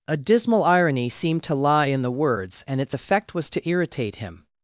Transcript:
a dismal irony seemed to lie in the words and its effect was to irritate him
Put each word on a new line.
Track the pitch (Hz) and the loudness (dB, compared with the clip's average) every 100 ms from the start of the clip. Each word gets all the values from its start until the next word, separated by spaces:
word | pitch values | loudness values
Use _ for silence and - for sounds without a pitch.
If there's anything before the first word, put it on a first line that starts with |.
| - | -4
a | 156 | -6
dismal | 135 226 233 220 | 2 2 4 2
irony | 160 180 170 135 120 | 4 4 4 2 -2
seemed | - 170 165 | -2 -2 -2
to | - | -2
lie | 139 143 151 143 | 0 2 2 2
in | 135 | 0
the | 123 | -2
words | 123 151 110 95 - - | 0 0 0 -4 -12 -6
and | 131 | -4
its | 139 | -4
effect | 135 - 196 - | -6 0 -2 0
was | 175 151 | -8 -4
to | - 165 | -6 -2
irritate | 175 170 - 110 - | -2 -2 -4 -6 -6
him | 113 87 _ _ | -12 -12 _ _